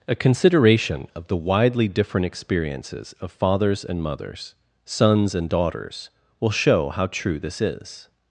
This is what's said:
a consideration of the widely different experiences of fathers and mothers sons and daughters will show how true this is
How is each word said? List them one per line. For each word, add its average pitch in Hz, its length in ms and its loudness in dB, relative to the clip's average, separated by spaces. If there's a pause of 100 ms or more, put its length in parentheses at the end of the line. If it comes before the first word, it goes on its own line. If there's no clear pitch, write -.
a 123 80 0
consideration 120 960 4
of 85 140 -12
the 92 100 -2
widely 110 500 2
different 95 380 -2
experiences 73 960 -6
of 90 100 -12
fathers 98 540 0
and 90 160 -6
mothers 69 540 -10 (280)
sons 107 520 2
and 82 120 -2
daughters 85 640 -4 (300)
will 113 100 0
show 101 400 2
how 90 160 -2
true 92 320 -4
this 78 240 -8
is - 480 -8 (220)